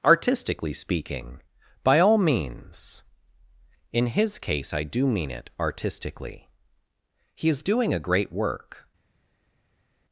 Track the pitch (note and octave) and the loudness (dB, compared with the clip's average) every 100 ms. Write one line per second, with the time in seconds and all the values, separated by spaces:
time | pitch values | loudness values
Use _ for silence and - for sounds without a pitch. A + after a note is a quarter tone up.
0 | C#3 E3 - C4 - F2 D#2+ C#2+ - E2+ | 4 4 4 2 -2 -2 -4 -4 -2 -4
1 | - C2 A#1 A#1+ _ _ _ _ B2+ D3 | -2 -8 -8 -14 _ _ _ _ 4 6
2 | F#3+ A3 F3 A2+ C2+ A1+ A#1+ - - - | 6 6 4 2 -2 -8 -14 -6 -4 -4
3 | - _ _ _ - _ _ _ _ A#2+ | -12 _ _ _ -20 _ _ _ _ -2
4 | A#2+ C3 A3 - - D2+ C2+ D#2 D2+ A#2+ | 0 0 0 -2 -2 -2 -2 -4 -2 0
5 | C3+ G#2 D2 A#1+ - - D#2+ - G#2 - | 0 0 -2 -8 -12 -4 -4 -2 -4 -4
6 | D2+ - C2 G1+ _ _ _ _ _ _ | -6 -8 -12 -12 _ _ _ _ _ _
7 | _ _ _ - D#3+ C#3+ - A#3 A3 F#2 | _ _ _ -2 0 2 2 0 2 0
8 | D2+ F#2 G2+ F2+ G#2 A1+ - - _ _ | 2 0 2 -2 -4 -4 -12 -20 _ _
9 | _ _ _ _ _ _ _ _ _ _ | _ _ _ _ _ _ _ _ _ _
10 | _ | _